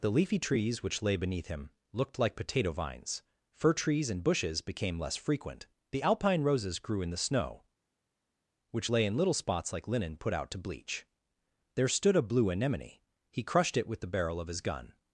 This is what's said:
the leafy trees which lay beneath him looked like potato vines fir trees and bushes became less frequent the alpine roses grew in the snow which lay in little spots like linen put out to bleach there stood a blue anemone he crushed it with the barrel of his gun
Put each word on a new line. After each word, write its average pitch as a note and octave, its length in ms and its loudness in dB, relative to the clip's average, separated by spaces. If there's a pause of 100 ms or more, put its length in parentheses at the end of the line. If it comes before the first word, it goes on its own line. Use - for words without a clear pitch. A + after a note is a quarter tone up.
the G#2+ 100 2
leafy F3+ 280 2
trees A2+ 420 0
which - 220 -4
lay G#2 120 4
beneath F2+ 300 -2
him C#2+ 240 -8 (220)
looked B2 260 -2
like A#2 180 2
potato F#2+ 360 0
vines D2 500 -6 (300)
fir - 220 4
trees D3+ 360 0
and F2+ 140 -2
bushes F2 360 0
became F2+ 380 -4
less D2+ 180 -4
frequent - 520 -4 (240)
the C3+ 120 -2
alpine F3+ 420 2
roses A#2 360 0
grew G#2 220 -2
in F2 80 -2
the E2+ 80 -4
snow - 480 -2 (1080)
which A2+ 180 -2
lay A2+ 160 4
in G2+ 140 2
little F3 160 4
spots - 400 -2
like F2+ 160 -6
linen F#2 260 -2
put G2+ 180 -2
out D2 180 -2
to - 60 -10
bleach F2+ 480 -8 (680)
there C3 140 2
stood G3 260 4
a D#3+ 60 6
blue A2 280 2
anemone F2+ 520 -2 (280)
he - 140 -6
crushed - 320 2
it A2+ 120 2
with A2+ 120 -6
the - 80 -8
barrel F2 320 0
of E2+ 80 -6
his E2+ 140 -6
gun C2+ 320 -6 (200)